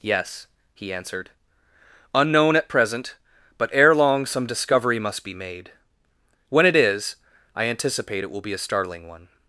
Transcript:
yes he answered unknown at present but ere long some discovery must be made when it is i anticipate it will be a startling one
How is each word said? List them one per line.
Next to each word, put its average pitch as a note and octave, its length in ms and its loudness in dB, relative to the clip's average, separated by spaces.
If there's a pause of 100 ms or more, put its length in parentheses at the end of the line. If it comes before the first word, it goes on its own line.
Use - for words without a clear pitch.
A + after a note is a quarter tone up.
yes G2+ 460 -4 (260)
he F#2+ 200 -10
answered F#2 380 -10 (800)
unknown D#3 420 4
at D#3 120 0
present A#2+ 480 0 (420)
but A2+ 160 -2
ere D3 220 6
long C#3 300 2
some B2+ 220 -4
discovery A#2+ 520 0
must G#2 240 -6
be G2 100 -14
made F#2 380 -14 (800)
when D#3 160 4
it F3 100 4
is G#2 400 2 (400)
i A2 100 -2
anticipate A#2 580 -4
it G2 80 -10
will G2+ 120 -10
be G2+ 120 -8
a F#2 40 -8
startling F2+ 500 -6
one E2+ 220 -20 (180)